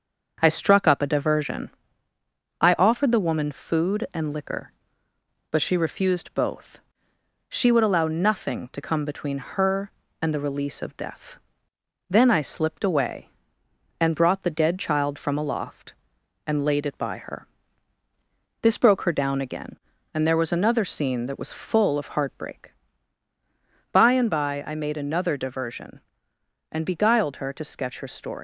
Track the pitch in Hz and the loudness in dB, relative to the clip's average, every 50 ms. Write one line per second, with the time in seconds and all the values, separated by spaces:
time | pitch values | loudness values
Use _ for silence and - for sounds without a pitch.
0 | _ _ _ _ _ _ _ - - 160 - - - - 202 202 - 165 139 - | _ _ _ _ _ _ _ 4 4 4 4 4 4 6 4 6 6 4 4 4
1 | 143 139 151 147 139 156 151 151 147 - - 62 - - _ _ _ _ _ _ | 2 0 0 0 2 2 0 0 0 -4 -6 -8 -8 -10 _ _ _ _ _ _
2 | _ _ _ _ _ _ _ _ _ _ _ _ - 175 180 - 180 214 240 - | _ _ _ _ _ _ _ _ _ _ _ _ 4 4 4 6 4 4 4 2
3 | 294 240 226 220 180 165 160 156 147 147 - - - - 170 160 165 185 202 208 | 2 2 2 2 2 2 0 0 0 -2 -4 -8 -4 -2 0 0 2 0 -2 -2
4 | 208 - - 165 156 151 143 151 - - - - - - _ _ _ _ _ _ | -4 -4 -4 -4 -4 -2 -4 -6 -6 -6 -8 -8 -8 -12 _ _ _ _ _ _
5 | _ _ _ _ _ _ _ _ _ _ - 156 - - 185 175 165 151 - - | _ _ _ _ _ _ _ _ _ _ -2 -2 0 0 0 0 0 -2 -2 -2
6 | 190 185 180 175 - - _ - 127 101 65 - - - - - _ _ _ _ | 0 0 0 -2 -4 -6 _ -2 -2 -2 -2 -8 -16 -20 -20 -20 _ _ _ _
7 | _ _ _ _ _ _ _ _ _ _ - - - 240 233 233 220 208 190 170 | _ _ _ _ _ _ _ _ _ _ -4 2 2 4 4 4 4 4 2 2
8 | 165 156 160 165 180 214 220 - - - 127 98 - - - - - - 165 151 | 2 0 0 0 0 0 0 0 -4 -6 -4 -4 -6 -10 -12 -12 -4 -2 -2 -2
9 | 147 147 143 - - 147 139 139 - - - - 190 190 190 196 202 202 _ _ | -2 -4 -6 -6 -6 -4 -4 -4 -8 -8 -2 0 0 0 0 -2 -6 -8 _ _
10 | _ _ _ _ 165 160 151 147 143 143 139 143 143 143 - - - 143 _ - | _ _ _ _ -2 -2 -2 -2 -2 -2 -4 -4 -4 -6 -6 -8 -10 -10 _ -10
11 | - - - - - - - - _ _ _ _ _ _ _ _ _ _ _ _ | -10 -10 -10 -16 -20 -20 -20 -20 _ _ _ _ _ _ _ _ _ _ _ _
12 | _ _ 170 214 254 254 214 160 143 - - - 156 156 _ _ - 190 165 143 | _ _ 4 4 6 6 4 2 0 -2 -2 -2 -2 -2 _ _ -2 0 2 0
13 | 127 - - - - _ _ _ _ _ _ _ _ _ _ _ _ _ _ _ | 0 -2 -6 -10 -16 _ _ _ _ _ _ _ _ _ _ _ _ _ _ _
14 | 170 165 160 - 170 170 190 - - 175 156 - 156 160 180 190 - - 151 147 | 0 0 4 4 4 4 4 2 -2 -4 0 2 0 0 0 -2 -2 -2 0 0
15 | 143 147 143 - - 147 139 147 156 143 120 90 107 139 - _ _ - - _ | 0 -2 -4 -4 -4 -2 -2 -2 -2 -2 -4 -4 -6 -8 -12 _ _ -20 -20 _
16 | _ _ _ _ _ _ _ _ _ - 151 147 143 147 147 147 147 143 - _ | _ _ _ _ _ _ _ _ _ -2 -2 0 0 0 0 0 -2 -4 -6 _
17 | 123 110 95 - - - - - - _ _ _ _ _ _ _ _ _ _ _ | -6 -6 -6 -8 -10 -12 -12 -12 -12 _ _ _ _ _ _ _ _ _ _ _
18 | _ _ _ _ _ _ _ _ _ _ _ _ - 233 220 - - 226 196 - | _ _ _ _ _ _ _ _ _ _ _ _ 0 0 2 6 4 4 4 4
19 | - 180 151 147 139 139 139 135 135 127 - 71 - - - _ _ _ _ _ | 0 -2 0 0 0 0 0 -2 -4 -4 -8 -10 -10 -12 -14 _ _ _ _ _
20 | _ _ _ 156 156 160 160 165 165 156 175 175 190 220 233 233 196 - - - | _ _ _ 0 2 2 2 2 2 0 0 0 2 2 2 0 -2 -2 -4 -4
21 | 151 131 127 120 120 127 139 - 143 - - - - - - 220 214 160 143 147 | -2 -2 -2 -2 -4 -6 -6 -8 -8 -10 -10 -16 -6 0 2 2 2 2 0 -2
22 | 143 - - 156 143 135 _ _ - - - _ - - _ _ _ _ _ _ | -4 -4 -2 -2 -2 -2 _ _ -12 -12 -12 _ -20 -20 _ _ _ _ _ _
23 | _ _ _ _ _ _ _ _ _ _ _ _ _ _ _ _ _ _ - 190 | _ _ _ _ _ _ _ _ _ _ _ _ _ _ _ _ _ _ 4 6
24 | 214 240 254 254 247 214 180 151 147 143 143 143 - - 156 156 151 147 151 151 | 6 6 4 2 2 0 0 0 0 -2 -4 -6 -6 -6 -6 -4 -4 -4 -4 -4
25 | 143 143 156 175 185 180 147 131 127 131 - 131 127 120 - - - - - - | -4 -2 -2 -2 0 -2 -2 -2 -4 -6 -4 -6 -6 -6 -8 -10 -14 -16 -16 -20
26 | _ _ _ _ _ _ _ _ _ _ _ _ _ _ - 160 160 165 175 - | _ _ _ _ _ _ _ _ _ _ _ _ _ _ -6 -4 -2 -4 -2 2
27 | 208 214 233 233 180 147 143 - 139 135 139 - 151 - - - 135 127 - - | 2 2 4 2 2 -2 -4 -6 -8 -8 -6 -8 -10 -12 -8 -6 -6 -6 -6 -8
28 | - 127 - - - 123 104 - | -12 -12 -12 -12 -10 -10 -8 -8